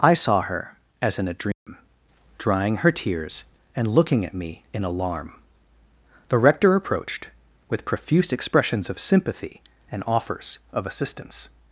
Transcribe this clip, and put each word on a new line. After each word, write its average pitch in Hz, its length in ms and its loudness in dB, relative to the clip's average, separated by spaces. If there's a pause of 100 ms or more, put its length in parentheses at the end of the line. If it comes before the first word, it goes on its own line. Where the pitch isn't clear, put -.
I 165 120 8
saw 107 260 4
her 87 360 -6 (260)
as 110 160 0
in 98 100 -2
a 85 60 -4
dream, - 420 -8 (600)
drying 101 400 0
her 170 140 4
tears, 82 520 -6 (320)
and 120 100 0
looking 120 380 2
at 80 100 -8
me 85 380 -10
in 104 120 -4
alarm. 87 500 -4 (960)
The 123 100 2
rector 151 380 6
approached, - 540 -4 (380)
with - 180 -4
profuse - 460 0
expressions 120 600 0
of - 80 -6
sympathy - 640 0 (260)
and 98 160 -8
offers - 540 -4 (120)
of 101 140 -4
assistance. - 640 -6 (220)